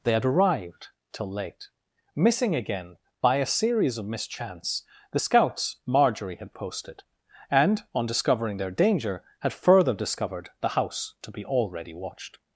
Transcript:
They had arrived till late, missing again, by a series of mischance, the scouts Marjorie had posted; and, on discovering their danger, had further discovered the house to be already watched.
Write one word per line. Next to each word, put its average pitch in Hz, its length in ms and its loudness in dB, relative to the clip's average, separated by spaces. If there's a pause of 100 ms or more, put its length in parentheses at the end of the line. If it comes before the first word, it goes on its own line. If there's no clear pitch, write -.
They 117 100 2
had 113 120 2
arrived 135 600 0 (240)
till 98 200 -6
late, 98 380 -8 (460)
missing 208 400 2
again, 95 420 -4 (240)
by 123 140 4
a 139 100 2
series 208 520 0
of 104 80 -6
mischance, 107 800 -8 (280)
the 143 80 -2
scouts - 680 2
Marjorie 120 520 2
had 101 160 -12
posted; - 500 -10 (480)
and, 160 320 4 (100)
on 120 140 0
discovering 113 500 0
their 95 140 -2
danger, 113 520 0 (180)
had 135 120 -2
further 180 400 6
discovered 95 580 -4 (100)
the 110 80 -2
house - 560 -2
to - 80 -14
be 101 140 -10
already 90 480 -2
watched. - 440 -12 (180)